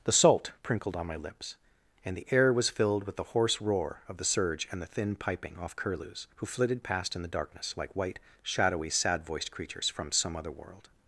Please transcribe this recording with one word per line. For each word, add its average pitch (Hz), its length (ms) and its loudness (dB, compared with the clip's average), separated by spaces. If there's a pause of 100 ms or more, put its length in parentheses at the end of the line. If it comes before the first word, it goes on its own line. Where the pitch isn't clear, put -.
The - 80 2
salt - 400 8 (120)
prinkled 104 320 -2
on 85 120 -4
my 80 80 -6
lips, - 420 -10 (460)
and 92 140 -6
the - 140 -12
air 131 200 8
was 120 180 2
filled 104 360 2
with 98 120 -8
the 95 60 -6
hoarse 113 380 0
roar 95 460 0
of 92 100 -12
the 90 60 -10
surge 85 480 0
and 92 100 -4
the 80 60 -8
thin 104 280 -2
piping 85 440 -6
off 87 160 -8
curlews, - 600 -6
who - 100 -6
flitted 123 380 0
past 92 320 -4
in 90 60 -6
the 85 60 -6
darkness 85 480 -6
like - 200 -6
white, 92 240 -2 (220)
shadowy, 90 480 2
sad 82 360 0
voiced 78 260 -4
creatures - 380 -6
from 76 220 -6
some 82 260 0
other 80 140 -6
world. 90 380 -16 (180)